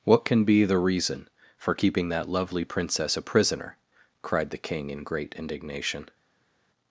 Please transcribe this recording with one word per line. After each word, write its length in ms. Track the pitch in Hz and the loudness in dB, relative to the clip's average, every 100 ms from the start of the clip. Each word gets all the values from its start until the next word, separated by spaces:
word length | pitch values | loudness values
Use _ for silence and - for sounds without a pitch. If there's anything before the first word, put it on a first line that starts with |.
'What 220 | - 117 | 6 4
can 200 | - 117 | 6 2
be 200 | 104 107 | 6 6
the 140 | 101 95 | 6 4
reason 500 | 92 90 - 67 - _ - _ | 2 0 -2 -6 -12 _ -20 _
for 160 | - | -4
keeping 340 | 92 98 92 87 | 2 2 2 -2
that 180 | 82 78 | -4 -2
lovely 380 | 92 92 87 | -4 -2 -4
Princess 500 | 87 - 85 - 78 | -4 -4 -4 -4 -2
a 60 | - | -4
prisoner?' 560 | - 110 104 78 - - _ _ _ _ | 2 4 4 -2 -8 -16 _ _ _ _
cried 260 | - 85 73 | -2 -2 -2
the 80 | 73 | -8
King 320 | - 82 71 | -6 -6 -6
in 140 | 71 | -10
great 320 | 73 80 73 - | -6 -6 -6 -10
indignation. 720 | 78 73 76 71 - 73 - _ _ _ _ _ _ _ _ | -8 -8 -8 -8 -6 -8 -12 _ _ _ _ _ _ _ _